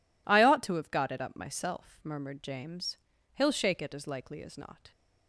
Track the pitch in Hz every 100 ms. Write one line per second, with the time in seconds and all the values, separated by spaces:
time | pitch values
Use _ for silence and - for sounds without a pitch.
0 | _ _ - 208 240 294 - 170 147 160
1 | 135 131 127 - 90 - 180 - - -
2 | 160 147 139 139 - 131 143 175 - -
3 | _ _ _ - 294 - 208 170 147 143
4 | 151 135 - 147 - - - - - _
5 | _ _